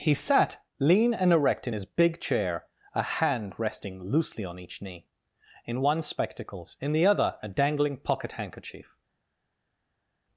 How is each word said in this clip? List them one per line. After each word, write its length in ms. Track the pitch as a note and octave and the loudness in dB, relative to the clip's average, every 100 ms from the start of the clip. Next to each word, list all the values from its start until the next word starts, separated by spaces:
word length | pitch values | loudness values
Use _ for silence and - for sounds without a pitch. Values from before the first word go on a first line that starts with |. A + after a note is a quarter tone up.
He 140 | D#3 | 2
sat, 420 | C#3+ - C#4 D#3 - _ _ | 0 4 2 2 -4 _ _
lean 340 | C#3 G3 A#3 | 4 4 4
and 180 | A3+ F3+ | 4 4
erect 360 | E3+ C#3 G#2+ - | 6 4 2 -2
in 80 | |
his 120 | G#2+ | -4
big 360 | G#2 - E3+ D#3+ | -4 2 2 2
chair, 480 | - A#2+ F#2 E2+ _ _ _ | -2 0 0 -4 _ _ _
a 80 | A2+ | -4
hand 540 | A2 - D#3+ B2 G2+ - | -4 -2 0 0 -6 -4
resting 400 | A2 - G2 F#2+ | -4 -4 -10 -8
loosely 460 | F#2 C#3+ - - | 0 0 0 -6
on 140 | F#2 F2+ | -8 -8
each 240 | F#2 - | -12 -12
knee, 240 | G2 F2 _ _ _ _ _ - | -12 -12 _ _ _ _ _ -16
in 160 | - B2 | -6 0
one 220 | C#3 D#3+ | 2 0
spectacles, 760 | D#3 - A2+ - A2 F#2+ E2+ - | -2 -2 -4 -4 -10 -10 -12 -8
in 100 | C#3+ | -2
the 160 | D#3 F3+ | 2 2
other 300 | F3 G#2+ - | 4 0 -2
a 40 | G#2+ | -6
dangling 500 | G2 C#3+ D3 D3 C#3 | 0 0 2 0 0
pocket 340 | - C3 - | -2 -2 -4
handkerchief. 640 | - G2+ - - E2+ - _ _ _ _ _ _ _ _ _ _ _ _ _ _ | -8 -10 -10 -16 -18 -20 _ _ _ _ _ _ _ _ _ _ _ _ _ _